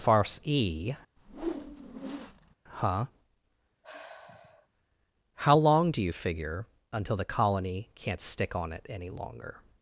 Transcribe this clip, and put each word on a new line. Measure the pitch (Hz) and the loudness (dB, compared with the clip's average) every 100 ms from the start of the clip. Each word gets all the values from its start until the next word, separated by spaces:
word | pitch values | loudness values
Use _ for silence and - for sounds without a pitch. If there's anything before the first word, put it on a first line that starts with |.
"Farce | - 110 101 - | 6 4 4 -2
E, | - 143 101 80 98 143 - _ - - 330 277 - - - 262 269 277 - - _ _ - - | 0 0 0 -2 -6 -8 -14 _ -20 -8 -6 -6 -10 -18 -16 -14 -12 -12 -14 -20 _ _ -18 -2
huh? | 101 92 127 _ _ _ _ _ _ _ - - - - - - - - _ _ _ _ _ _ _ | 0 0 -4 _ _ _ _ _ _ _ -20 -18 -18 -18 -20 -20 -20 -20 _ _ _ _ _ _ _
How | - 143 | 0 6
long | 151 151 156 170 | 8 8 6 4
do | 147 | 2
you | 92 | -2
figure | - 92 80 76 85 117 _ _ | -2 -4 -4 -6 -6 -10 _ _
until | 113 98 98 | -6 -2 -2
the | |
colony | 98 - 107 98 95 92 - | -2 2 2 2 -2 -6 -8
can't | - - 87 | -10 -6 -2
stick | - - 101 | -2 0 -2
on | 92 82 | -2 -6
it | 82 - | -8 -10
any | 104 90 | -10 -10
longer?" | - 120 117 - - - _ | -10 -10 -10 -14 -16 -20 _